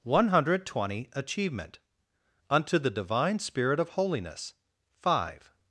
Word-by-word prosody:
One 210 - +5
hundred 180 +2 +4
twenty 100 +4 -4
achievement) 140 - -4 0.7
unto 155 +4 +3
the 135 -4 +1
Divine 120 - 0
Spirit 140 -8 0
of 170 -1 0
Holiness 160 - -3 0.4
(five). - - -1
145 Hz, 115 wpm, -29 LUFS, 120-185 Hz, 0.7 s, One